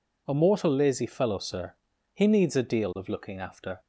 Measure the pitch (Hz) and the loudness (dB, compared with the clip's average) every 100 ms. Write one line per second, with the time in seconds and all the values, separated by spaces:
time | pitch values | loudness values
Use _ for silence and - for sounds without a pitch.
0 | _ _ - 143 170 202 170 135 143 131 | _ _ -6 2 2 4 2 2 2 0
1 | 120 - 123 95 - 90 90 _ _ _ | -6 -2 -2 -2 -6 -8 -10 _ _ _
2 | _ - 208 214 170 135 120 113 98 95 | _ 0 2 4 4 0 0 0 0 -4
3 | 92 101 - 95 92 - 95 92 | -6 -8 -8 -10 -10 -10 -10 -10